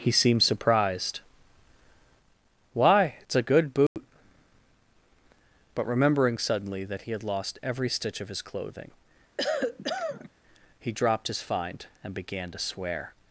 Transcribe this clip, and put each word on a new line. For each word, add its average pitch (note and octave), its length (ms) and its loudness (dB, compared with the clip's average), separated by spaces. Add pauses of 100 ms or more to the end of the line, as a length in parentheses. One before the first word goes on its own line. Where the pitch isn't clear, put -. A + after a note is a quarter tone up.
He - 80 2
seemed A#2 320 4
surprised. G#2 760 2 (1500)
"Why? D#3+ 480 4
It's - 140 -10
a B2 80 6
good C#3+ 320 4
boot," - 320 2 (1700)
but A2+ 100 -2
remembering B2+ 520 2
suddenly G2 480 -2
that G2 160 -6
he A#2 100 -8
had G#2+ 100 -4
lost G2 400 -4
every B2+ 280 -2
stitch - 320 -4
of G2 80 -10
his G2 120 -8
clothing, - 500 -10 (1900)
he A#2+ 120 -4
dropped A2 360 0
his - 140 -6
find F2+ 460 -6 (160)
and G2+ 100 -10
began F#2 380 -6
to - 80 -14
swear. E2+ 560 -6 (160)